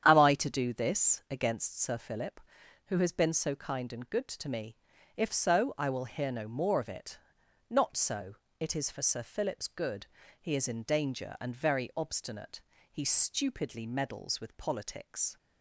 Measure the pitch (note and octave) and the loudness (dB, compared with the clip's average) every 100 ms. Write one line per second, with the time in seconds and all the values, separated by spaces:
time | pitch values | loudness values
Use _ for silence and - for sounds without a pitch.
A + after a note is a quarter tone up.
0 | - D#3 D3 C#3+ D3 C3+ B2 A#2 A#2+ G3 | 10 10 10 6 0 0 -2 0 -2 2
1 | - - _ C3 A#2 A2+ - - - A#2 | 2 0 _ -2 -2 0 -4 -2 -2 -2
2 | - A2 C3 - - - - - _ F3+ | -4 -6 -6 -10 -20 -20 -20 -20 _ 2
3 | F3 - E3 D#3+ D#3 C#3 - C3+ B2 A#2+ | 2 4 2 4 0 -2 -4 -4 -4 -8
4 | B2 A3+ - - D3 A#2 A2 - _ _ | -4 -4 -4 -10 -4 -4 -6 -16 _ _
5 | _ - A3 - - F3 C4+ - C#3+ C3 | _ -4 0 2 4 4 2 -2 -2 -2
6 | B2+ - C#3 A#2+ G#2+ A#2+ F3+ F3 A2 F#2+ | -4 -4 -2 -2 -6 -4 0 0 -2 -10
7 | - - _ _ _ _ _ A#3+ B3 - | -12 -18 _ _ _ _ _ 0 2 0
8 | - G#2+ F#2+ G#2 _ _ D#3+ - - - | -2 -2 -6 -16 _ _ -4 -2 -4 -2
9 | - B2 A#2 - G#3 - - - D3+ G2+ | -2 -2 -4 -2 -2 -2 -8 -4 -4 -4
10 | - - - _ - C#3 C3 A2+ A2+ D3+ | -12 -20 -20 _ -2 -2 -2 -4 0 0
11 | C#3+ B2+ - - B2 B2 D#3 C3+ B2 - | 0 -4 -8 -8 -8 0 0 0 -2 -6
12 | D#3 - - G#2+ - - _ _ _ - | -4 -4 -6 -10 -12 -16 _ _ _ -4
13 | C#3+ D3+ - - C#4 - C#3+ A#2 A2+ B2+ | 2 4 4 2 -2 -2 -6 -6 -4 -4
14 | C3+ G#2 - - A2+ - - A#2+ - - | -4 -6 -4 -6 -6 -6 -4 -4 -6 -12
15 | - - - - _ _ | -12 -6 -6 -6 _ _